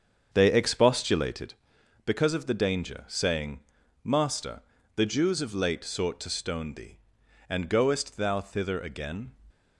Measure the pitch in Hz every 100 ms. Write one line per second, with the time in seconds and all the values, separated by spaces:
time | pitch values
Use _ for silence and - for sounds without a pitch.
0 | _ _ _ 98 98 117 - - 120 127
1 | - 87 65 - 60 - _ _ _ _
2 | - - 156 156 139 107 101 92 85 -
3 | - - 92 82 73 69 _ _ _ _
4 | 104 143 147 - 67 57 _ _ _ -
5 | 107 117 180 170 135 98 90 82 - -
6 | 90 - 87 - - 82 78 69 57 -
7 | _ _ _ _ - 92 85 110 131 143
8 | - - 104 98 - 104 95 92 82 -
9 | 73 87 127 - - _ _